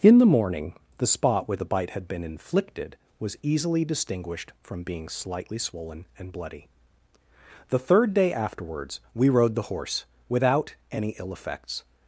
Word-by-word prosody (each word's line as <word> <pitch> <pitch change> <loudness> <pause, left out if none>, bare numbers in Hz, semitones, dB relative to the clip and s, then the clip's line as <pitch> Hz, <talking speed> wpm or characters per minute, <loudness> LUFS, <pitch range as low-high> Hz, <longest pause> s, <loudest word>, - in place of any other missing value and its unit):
In 215 +4 +12
the 250 - +10
morning 95 - +3 0.2
the - - 0
spot - - +5
where - - -2
the - - -4
bite 95 -2 -2
had 95 -3 -8
been 85 -2 -6
inflicted 80 -2 -4 0.2
was 105 -2 -5
easily 165 +2 +1
distinguished 90 - -4
from 90 - -9
being 85 -3 -8
slightly 90 +5 -6
swollen 80 -4 -6
and 95 -1 -12
bloody. 85 -3 -11 1.0
The 130 - +1
third 195 - +5
day 190 -3 +4
afterwards 80 - -6
we 125 +4 +4
rode 120 -4 +5
the 120 - -1
horse, - - -4 0.2
without 130 +4 +2
any 110 0 -4
ill 95 +1 -8
effects. 90 - -7
105 Hz, 160 wpm, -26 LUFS, 90-140 Hz, 1.0 s, In